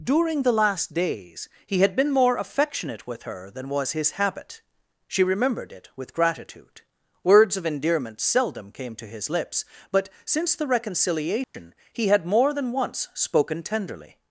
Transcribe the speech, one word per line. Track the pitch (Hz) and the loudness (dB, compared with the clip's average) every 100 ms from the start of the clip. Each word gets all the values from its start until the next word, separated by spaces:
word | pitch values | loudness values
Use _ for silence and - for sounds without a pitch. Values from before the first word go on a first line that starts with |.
During | 156 302 330 311 | 2 2 2 2
the | 254 | 2
last | 220 214 190 - | 4 2 0 -4
days | 151 180 113 87 82 - _ _ | -2 -2 -4 -8 -16 -16 _ _
he | 190 | 2
had | 190 | 4
been | 185 294 | 4 0
more | 269 247 240 | 4 2 2
affectionate | 202 - 302 - 156 110 | -2 0 0 -2 -6 -8
with | - 117 | -8 -10
her | - 95 95 | -8 -10 -10
than | 117 135 | -12 -4
was | 143 135 | -2 -2
his | 156 151 - | -2 -4 0
habit; | 202 - - - _ _ _ _ _ | -2 -2 -16 -20 _ _ _ _ _
she | - | 0
remembered | 185 190 262 170 92 | 2 2 -2 -2 -8
it | 95 - | -16 -16
with | - 127 | -12 -8
gratitude. | - 165 156 - 82 65 - _ _ _ _ | 0 0 0 -12 -18 -20 -20 _ _ _ _
Words | 175 202 214 | 8 8 8
of | 190 165 | 2 -2
endearment | 147 151 165 117 107 | 0 0 0 -2 -6
seldom | - 247 233 117 98 | 0 0 0 -4 -12
came | - 127 | -10 -10
to | 113 | -10
his | 110 110 - | -12 -10 -4
lips, | 170 - - - - - | -4 -4 -6 -8 -20 0
but | 294 285 - | 0 0 -14
since | - 294 339 | -4 -2 -2
the | - | -2
reconciliation | 285 254 233 180 - 160 151 220 269 - 85 _ _ | 0 0 0 -2 0 0 -2 -2 -4 -10 -16 _ _
he | - 214 | -2 2
had | 202 | 2
more | 170 214 277 | 4 2 4
than | 285 254 | 0 -2
once | 247 208 - - | -2 -4 -4 -10
spoken | - - 160 143 160 | -6 2 2 2 -4
tenderly. | 160 214 180 90 76 _ _ | -4 -4 -4 -10 -14 _ _